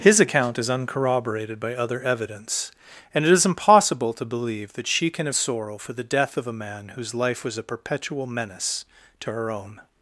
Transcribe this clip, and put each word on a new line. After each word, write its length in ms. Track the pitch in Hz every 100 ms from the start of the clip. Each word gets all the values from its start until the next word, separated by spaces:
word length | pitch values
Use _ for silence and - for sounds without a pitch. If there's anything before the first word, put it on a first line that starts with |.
His 180 | 196 214
account 380 | 147 147 123 117
is 100 | 117
uncorroborated 920 | 127 127 135 131 127 120 107 107 110
by 160 | 113
other 260 | 123 120 117
evidence, 720 | 127 120 107 104 110 - - _ - - -
and 100 | 151
it 80 | 156
is 140 | 180
impossible 680 | 190 170 - 208 - 127 117
to 120 | -
believe 480 | 117 117 120 107 104
that 140 | - 117
she 240 | - 165
can 160 | - 151
have 80 |
sorrow 440 | 131 - 117 107 104
for 160 | -
the 120 | 123
death 340 | 117 139 139 -
of 80 | 123
a 60 |
man 380 | 113 104 104 101
whose 260 | 110 113 117
life 280 | 123 120
was 140 | 127 110
a 60 |
perpetual 640 | - 117 - 147 - 143 131
menace 580 | 120 110 90 - - - _ _ _
to 140 | -
her 180 | 110 113
own. 300 | 107 98 104 _ _